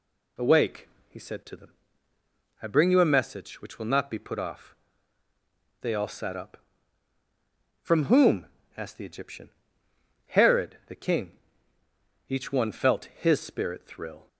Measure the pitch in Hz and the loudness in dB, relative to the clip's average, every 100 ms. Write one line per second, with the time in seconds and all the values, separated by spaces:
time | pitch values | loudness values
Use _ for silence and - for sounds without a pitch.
0 | _ _ _ - 123 156 113 - - _ | _ _ _ -4 4 4 4 -4 -20 _
1 | _ - - 104 - - 98 _ _ _ | _ -18 -12 -12 -12 -18 -18 _ _ _
2 | _ _ _ _ _ _ 110 123 180 180 | _ _ _ _ _ _ 0 2 4 4
3 | 170 139 120 101 - - - - 110 135 | 4 2 0 -12 -14 -16 -16 -8 -2 -2
4 | - 110 - 104 90 - - _ _ _ | -2 -10 -6 -6 -6 -8 -20 _ _ _
5 | _ _ _ _ _ _ _ _ 120 107 | _ _ _ _ _ _ _ _ -4 -4
6 | 104 - 101 92 98 - _ _ _ _ | -4 -6 -8 -8 -12 -20 _ _ _ _
7 | _ _ _ _ _ _ _ _ - 165 | _ _ _ _ _ _ _ _ -2 0
8 | 135 262 247 101 - _ _ - 104 - | 4 4 4 2 -8 _ _ -12 -12 -10
9 | 95 - - - 87 _ _ _ _ _ | -12 -12 -14 -16 -18 _ _ _ _ _
10 | _ _ _ 190 226 117 87 - _ 95 | _ _ _ 4 4 4 -2 -12 _ -10
11 | - 165 90 _ _ _ _ _ _ _ | -4 -4 -4 _ _ _ _ _ _ _
12 | _ _ _ 131 - 135 110 - 135 110 | _ _ _ -6 -2 -2 -2 0 0 0
13 | - - 165 151 - - 92 87 - - | -6 -2 0 0 -2 -6 -6 -6 -14 -12
14 | 80 78 _ | -12 -12 _